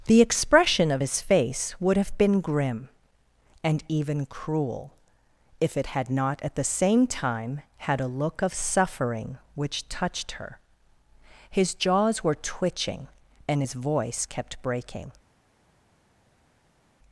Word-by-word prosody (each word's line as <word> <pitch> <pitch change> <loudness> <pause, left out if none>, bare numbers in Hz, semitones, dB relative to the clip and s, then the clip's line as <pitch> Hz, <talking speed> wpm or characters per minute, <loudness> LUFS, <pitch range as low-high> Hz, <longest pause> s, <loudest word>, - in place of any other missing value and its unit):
The 225 +1 +10
expression 235 - +6
of 135 0 0
his 135 -2 0
face 180 -8 +1
would 190 +1 +2
have 200 -1 0
been 200 -2 +5
grim, 135 -7 -2 0.7
and 155 -2 0
even 150 -2 -1
cruel, 150 -3 -5 0.7
if 160 -2 0
it 135 - -1
had 130 -2 -4
not 135 +1 -1
at 150 - -6
the 140 - -2
same 220 - +4
time 125 - -4 0.2
had 140 -2 -1
a 130 - -2
look 150 +8 -4
of 190 -2 0
suffering 130 - -1 0.2
which 145 0 -4
touched 180 0 -4
her. - - -13 0.9
His 190 -2 +2
jaws 200 +4 +2
were 155 -3 +1
twitching, 155 -4 -4 0.4
and 145 -1 +1
his 135 -1 -3
voice 130 -1 -2
kept - - -10
breaking. 125 -1 -6
150 Hz, 130 wpm, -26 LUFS, 135-185 Hz, 0.9 s, The